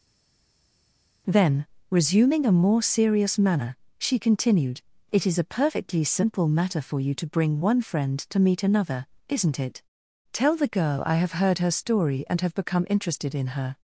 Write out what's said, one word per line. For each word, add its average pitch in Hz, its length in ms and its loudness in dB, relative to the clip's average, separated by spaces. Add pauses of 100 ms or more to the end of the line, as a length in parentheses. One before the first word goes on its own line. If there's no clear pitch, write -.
(1300)
Then, 165 400 2 (240)
resuming 214 560 2
a 208 60 4
more 196 320 4
serious 214 520 0
manner, 160 400 0 (220)
she - 220 -2
continued: 190 640 2 (280)
"It 202 160 0
is 175 140 0
a 247 280 -2
perfectly 175 380 -2
simple 185 460 0
matter 165 320 0
for 139 180 -6
you 135 160 -2
to - 180 -8
bring 156 280 0
one 233 200 2
friend 139 380 -4 (100)
to 196 120 0
meet 185 200 2
another, 190 460 0 (220)
isn't 180 280 -2
it? 131 260 -6 (500)
Tell 302 240 0
the 302 160 -2
girl 151 320 0
I 165 120 0
have 175 160 0
heard 180 260 0
her 175 120 0
story 165 560 -2
and 180 140 -2
have 180 140 -2
become 180 340 -2
interested 165 460 -2
in 131 140 -2
her. 131 280 -6 (180)